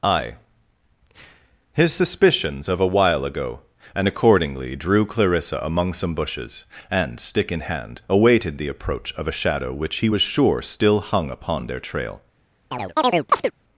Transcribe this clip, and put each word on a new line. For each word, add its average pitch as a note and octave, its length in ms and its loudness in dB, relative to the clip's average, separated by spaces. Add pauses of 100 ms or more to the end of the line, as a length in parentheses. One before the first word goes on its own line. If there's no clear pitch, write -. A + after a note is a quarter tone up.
i D#2 300 0 (1400)
his D#3+ 200 4
suspicions E2 720 2
of F#2 140 0
a F#2+ 60 4
while F2+ 360 2
ago, C#2 380 -6 (340)
and G2 120 0
accordingly C#2+ 680 2
drew F#2+ 300 2
Clarissa F2 580 0
among F2 300 -2
some E2+ 200 -4
bushes, D2+ 520 -8 (240)
and, D2+ 300 -2
stick - 320 0
in E2 100 -4
hand, B1 480 -8
awaited G2+ 480 4
the D2 100 -4
approach - 480 -6
of D#2 120 -4
a D#2 40 -2
shadow C#2+ 420 -2
which D2+ 240 -6
he A2 120 0
was G#2 140 2
sure F#2+ 420 2
still G#2 380 2
hung E2 300 -2
upon C2+ 360 -6
their C2 120 -8
trail. A1 440 -8 (1500)